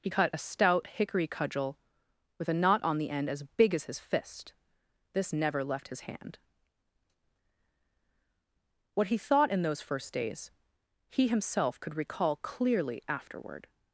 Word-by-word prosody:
He 195 - -4
cut 190 0 +3
a - - -3
stout 180 +2 +3
hickory 200 -6 0
cudgel, 140 -2 -3 0.6
with 170 - -6
a - - +3
knot 185 +5 +5
on 160 -2 +1
the 155 -1 -2
end 145 0 -2
as 145 +1 -5
big 215 +8 +4
as 160 -4 -1
his - - -7
fist; - - -5 0.6
this 190 -2 -1
never 150 -2 +1
left 135 0 -5
his 130 - -9
hand. - - -12 2.5
What 210 +1 +2
he 230 - +2
thought 285 +6 +4
in 190 -3 +1
those 155 -3 -1
first 140 -2 -6
days - - -5 0.6
he 265 -2 +3
himself 215 -4 0
could 165 -3 -9
recall 155 0 -1
clearly 195 - -1
afterward. - - -7
165 Hz, 150 wpm, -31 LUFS, 145-205 Hz, 2.5 s, knot